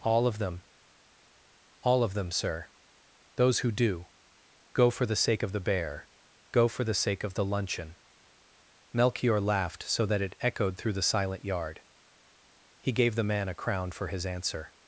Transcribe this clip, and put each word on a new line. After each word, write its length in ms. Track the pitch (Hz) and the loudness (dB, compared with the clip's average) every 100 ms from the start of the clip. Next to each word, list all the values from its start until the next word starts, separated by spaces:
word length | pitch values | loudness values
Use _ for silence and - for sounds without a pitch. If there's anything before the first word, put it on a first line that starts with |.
"All 240 | 113 113 123 | 4 4 2
of 120 | 107 | 0
them?"" 240 | 98 90 - _ _ _ _ _ _ _ _ _ _ _ | -4 -4 -12 _ _ _ _ _ _ _ _ _ _ _
All 220 | 123 127 | 2 4
of 100 | 113 | 2
them, 180 | 101 90 | 0 -2
sir. 380 | - 95 82 - _ _ _ _ _ _ | -2 -2 -4 -8 _ _ _ _ _ _
Those 240 | - 127 120 | 2 2 4
who 120 | 123 | 0
do 360 | 107 117 85 87 _ _ _ _ _ _ | 2 0 0 -8 _ _ _ _ _ _
go 160 | - 123 | 4 4
for 160 | - | 4
the 100 | 110 | -2
sake 280 | 107 - 110 | 0 0 0
of 80 | 98 | 0
the 80 | 101 | -2
bear 500 | 92 95 80 71 - _ _ _ _ | 0 0 -2 -8 -14 _ _ _ _
go 160 | 123 117 | 4 4
for 160 | - | 2
the 100 | 113 | -2
sake 300 | 101 - 98 | 0 0 -2
of 100 | 101 | -2
the 120 | 95 | -2
luncheon." 500 | 98 101 98 - 82 80 _ _ _ _ _ _ _ _ _ | 0 0 -2 -6 -8 -14 _ _ _ _ _ _ _ _ _
Melchior 460 | 120 123 - 123 107 | 2 2 2 2 2
laughed 440 | 101 101 87 - | 2 0 -2 -6
so 220 | - - | -6 -2
that 160 | 104 104 | 0 0
it 140 | 98 - | -2 -2
echoed 360 | 123 - 98 92 | -4 0 -2 -2
through 160 | 113 | -4
the 80 | 98 | -2
silent 440 | - 104 95 95 | 0 0 -2 -4
yard. 360 | 98 90 80 82 - _ _ _ _ _ _ _ _ _ | -4 -4 -4 -10 -20 _ _ _ _ _ _ _ _ _
He 120 | - | -4
gave 240 | 117 120 | 2 2
the 80 | 110 | 2
man 260 | 104 104 95 | 0 0 -2
a 60 | |
crown 360 | 87 - 98 92 | -4 -2 -2 -4
for 160 | - 92 | -6 -6
his 180 | 95 | -4
answer. 480 | 92 90 - 80 78 _ | -4 -4 -6 -8 -12 _